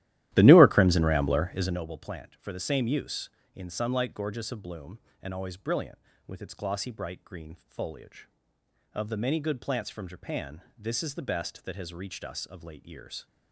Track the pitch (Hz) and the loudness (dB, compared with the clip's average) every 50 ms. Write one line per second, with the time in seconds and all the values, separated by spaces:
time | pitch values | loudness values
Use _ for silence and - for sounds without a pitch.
0 | _ _ _ _ _ _ _ 104 98 120 165 185 143 - - - 95 92 87 87 | _ _ _ _ _ _ _ 10 12 12 12 12 12 10 10 6 6 6 6 4
1 | 80 80 78 73 71 71 71 73 80 82 - 95 90 92 87 90 82 80 80 76 | 4 4 2 2 2 2 0 0 0 -2 -4 -6 -4 -4 -4 -6 -6 -8 -10 -12
2 | - - 92 76 - - - _ _ 104 90 92 - - 143 135 120 113 143 - | -12 -14 -14 -14 -14 -20 -20 _ _ -12 -10 -10 -6 -4 -2 -2 -2 -2 -4 -4
3 | 62 62 - - - - _ _ _ _ _ 95 92 87 - - 120 123 127 127 | -6 -8 -12 -12 -12 -14 _ _ _ _ _ -12 -12 -12 -6 -6 -4 -4 -2 -4
4 | 127 123 - - 101 104 104 117 110 - 123 107 98 92 85 80 71 73 104 - | -4 -6 -6 -6 -6 -6 -6 -8 -8 -8 -10 -10 -10 -12 -12 -12 -12 -14 -16 -18
5 | _ _ _ _ - 95 95 92 95 92 90 95 _ 156 175 147 87 62 - _ | _ _ _ _ -10 -8 -8 -6 -8 -8 -10 -10 _ -6 -4 -4 -6 -10 -14 _
6 | _ _ _ _ _ - 101 - 107 95 - - 104 98 101 101 - 127 110 107 | _ _ _ _ _ -14 -12 -12 -12 -14 -12 -8 -6 -6 -4 -4 -6 -10 -8 -8
7 | 95 87 90 87 _ - 95 85 80 78 82 _ _ _ _ - 104 82 78 62 | -10 -10 -10 -14 _ -16 -14 -14 -12 -14 -16 _ _ _ _ -8 -8 -8 -8 -14
8 | 55 - - - - _ _ _ _ _ _ _ _ _ _ _ _ _ _ - | -18 -20 -20 -20 -20 _ _ _ _ _ _ _ _ _ _ _ _ _ _ -8
9 | 110 110 113 104 113 127 156 160 143 160 143 120 - - 131 120 104 - - - | -6 -4 -4 -4 -2 -2 -2 -2 -4 -4 -6 -6 -4 -4 -4 -4 -6 -8 -12 -12
10 | 98 85 92 - - - 160 123 80 69 73 85 - - _ - 101 113 117 - | -12 -12 -12 -14 -10 -8 -8 -8 -8 -8 -12 -16 -20 -20 _ -10 -8 -6 -6 -6
11 | 165 147 139 175 139 120 92 85 85 - - - _ 95 87 101 90 85 87 85 | -8 -8 -10 -8 -6 -4 -4 -4 -6 -8 -12 -12 _ -12 -10 -8 -10 -10 -10 -12
12 | 98 95 - - - 65 - - - - 82 82 85 82 78 71 _ 82 82 65 | -12 -12 -12 -12 -12 -10 -10 -12 -12 -12 -14 -14 -14 -14 -14 -16 _ -16 -16 -16
13 | 57 - - - - _ _ _ _ _ | -14 -16 -16 -16 -18 _ _ _ _ _